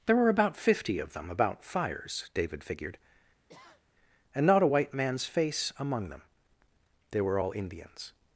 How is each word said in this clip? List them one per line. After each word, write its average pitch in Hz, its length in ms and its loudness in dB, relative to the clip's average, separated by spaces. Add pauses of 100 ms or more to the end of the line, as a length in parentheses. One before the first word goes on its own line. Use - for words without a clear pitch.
There 226 100 4
were 240 140 6
about 208 280 2
fifty 113 420 0
of 78 140 -8
them 78 160 -10
about 95 340 0
fires, - 720 -6
David 80 300 -4
figured. 78 360 -8 (1400)
And 143 120 2
not 196 180 8
a 170 40 6
white 143 280 2
man's 135 320 -2
face - 540 -2
among 127 300 -4
them. 69 120 -14 (920)
They 107 100 0
were 98 180 2
all 95 160 0
Indians. 87 600 -10 (220)